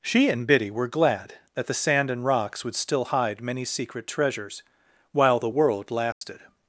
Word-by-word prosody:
She 255 +4 +4
and 120 0 -2
Biddy 115 -8 +5
were 120 +4 -3
glad 120 - +1 0.2
that - - -5
the - - -2
sand 140 -2 +3
and 125 0 -4
rocks 125 -7 0
would - - -6
still - - -1
hide 105 0 -1
many 125 +2 -5
secret 120 -1 -5
treasures, 125 -9 -3 0.5
while 135 -4 +5
the 115 -1 -3
world 115 -5 +1
lasted. 115 -1 -4
120 Hz, 180 wpm, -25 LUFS, 115-140 Hz, 0.5 s, Biddy